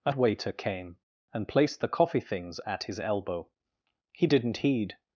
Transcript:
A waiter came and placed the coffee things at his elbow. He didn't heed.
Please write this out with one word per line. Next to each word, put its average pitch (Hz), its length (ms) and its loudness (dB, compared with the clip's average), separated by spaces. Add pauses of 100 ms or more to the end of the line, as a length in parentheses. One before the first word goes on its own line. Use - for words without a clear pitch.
A 139 80 2
waiter 113 380 2
came 90 440 -6 (380)
and 107 120 -2
placed - 340 2
the - 80 0
coffee - 320 2
things 87 460 -6
at 95 180 -6
his 98 140 -6
elbow. 95 500 -2 (640)
He - 140 2
didn't 120 340 2
heed. 123 380 0 (200)